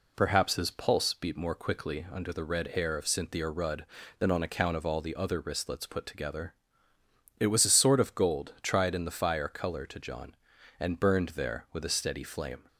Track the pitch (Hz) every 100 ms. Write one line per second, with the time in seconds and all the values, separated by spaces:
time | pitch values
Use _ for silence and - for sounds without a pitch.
0 | _ - 95 98 - - 85 - - 98
1 | - - 85 76 85 80 - 95 80 76
2 | 85 92 87 82 78 85 85 - 82 76
3 | - - 82 82 80 78 82 78 - -
4 | - - 95 87 82 - 87 82 78 78
5 | 80 - 95 87 76 - - 64 - -
6 | - - 73 76 87 _ _ _ _ _
7 | _ _ - _ 107 107 95 - 135 135
8 | 107 - 92 71 73 - - 98 92 87
9 | 87 - 87 80 71 - 92 76 69 -
10 | - 62 - _ _ _ - _ 87 85
11 | 98 95 80 78 65 57 - 80 69 -
12 | 76 69 65 - 73 62 _